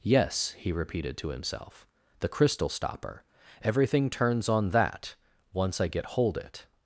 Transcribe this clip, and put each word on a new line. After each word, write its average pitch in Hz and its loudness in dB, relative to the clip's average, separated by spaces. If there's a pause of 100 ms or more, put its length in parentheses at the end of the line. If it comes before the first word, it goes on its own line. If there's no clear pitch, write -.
"Yes," 107 2
he - -4
repeated 80 -4
to - -6
himself, - -10 (320)
"the - -2
crystal 143 2
stopper: - -8 (380)
everything 135 2
turns 120 2
on 107 4
that.... - 0 (380)
Once 95 0
I 92 2
get 85 -2
hold 110 0
it...." - -12 (200)